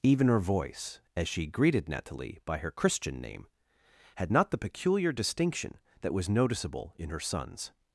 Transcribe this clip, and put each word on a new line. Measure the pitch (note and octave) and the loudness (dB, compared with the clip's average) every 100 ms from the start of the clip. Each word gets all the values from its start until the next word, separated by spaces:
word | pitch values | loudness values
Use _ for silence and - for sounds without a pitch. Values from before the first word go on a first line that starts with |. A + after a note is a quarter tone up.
Even | C3+ C3+ B2+ | 6 6 6
her | A#2 | 6
voice, | F2+ G2 C2+ - - - _ | 4 0 0 -8 -12 -14 _
as | - E2 | -4 -2
she | - | -2
greeted | D#2 F#2+ D3+ C3 D#2 | -4 2 4 4 -2
Nathalie | C#2 - B1+ A#1+ - | -6 -6 -10 -10 -10
by | - D#2 | -6 -4
her | D#2+ | -4
Christian | - F#3+ - - B1+ | 0 0 0 -6 -8
name, | A#1+ G1+ - _ _ _ _ _ - | -10 -12 -18 _ _ _ _ _ -20
had | - F2 | -6 2
not | B2+ G3 | 2 2
the | - | -2
peculiar | - - F3+ G3 F3 | -4 -2 0 2 0
distinction | A#2+ G#2 - E3+ - - - _ _ | -2 -4 0 -2 -2 -10 -12 _ _
that | F2+ | -2
was | F#2 F2 | 0 2
noticeable | G#2+ B2+ A#2 E2 C2 G#1 - | 4 4 0 -4 -8 -10 -10
in | D#2+ | -8
her | D#2+ | -6
son's. | - F2 C2 - - _ _ | -4 -4 -6 -10 -14 _ _